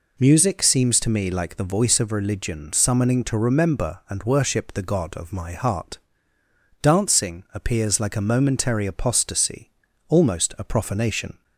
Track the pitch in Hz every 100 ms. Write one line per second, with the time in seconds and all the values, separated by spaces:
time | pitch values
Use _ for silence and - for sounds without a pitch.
0 | _ _ 127 156 180 - - 135 123 113
1 | 123 110 92 90 85 - 92 95 117 -
2 | 110 107 101 101 - 78 73 - - 123
3 | 123 127 120 110 117 139 165 135 82 82
4 | _ 98 101 139 131 110 - - 92 98
5 | 82 - 82 92 87 85 127 87 - -
6 | _ _ _ _ _ _ _ _ 139 175
7 | 208 - 98 85 - 101 - 117 110 95
8 | 104 110 101 120 139 131 127 110 98 -
9 | 123 - - 95 - - - _ _ _
10 | _ 160 147 85 - - - 117 - 101
11 | 117 - - - _